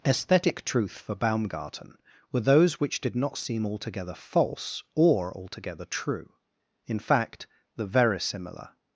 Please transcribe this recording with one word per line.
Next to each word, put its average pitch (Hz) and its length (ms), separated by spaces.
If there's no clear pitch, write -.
Aesthetic - 600
truth 107 340
for - 140
Baumgarten 101 840
were 127 80
those 147 400
which - 220
did 117 140
not 131 220
seem 113 300
altogether 101 480
false - 680
or 120 420
altogether 92 480
true: - 480
in 113 100
fact, - 480
the 113 100
verisimilar. 95 880